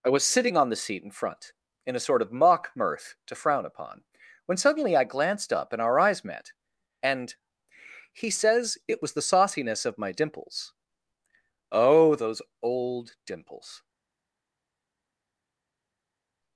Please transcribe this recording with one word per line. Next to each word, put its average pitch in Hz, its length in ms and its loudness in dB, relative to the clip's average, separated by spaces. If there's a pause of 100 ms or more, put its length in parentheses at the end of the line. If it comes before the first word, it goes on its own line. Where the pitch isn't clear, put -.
I 127 60 2
was 135 140 4
sitting 233 340 2
on 135 120 4
the 113 60 0
seat 95 280 -8
in 101 80 -16
front, - 420 -8 (320)
in 127 100 -6
a 123 40 -4
sort 120 240 0
of 101 80 -4
mock 160 440 4
mirth 92 420 -4 (100)
to - 80 -12
frown 135 320 -2
upon, 55 360 -14 (440)
when 180 100 -2
suddenly 277 380 2
I 131 80 4
glanced 143 500 -2
up 80 200 -4
and 113 80 -4
our 120 180 2
eyes 190 260 0
met, - 280 -14 (500)
and 131 320 -4 (760)
He 226 200 -8
says 226 560 0
it 220 140 -4
was - 120 -8
the 151 80 -2
sauciness 160 640 0
of 113 140 -4
my 101 120 -4
dimples - 640 -6 (1000)
(oh, 147 440 6
those 110 260 -6 (220)
old 123 520 -6 (120)
dimples! - 560 -16 (2750)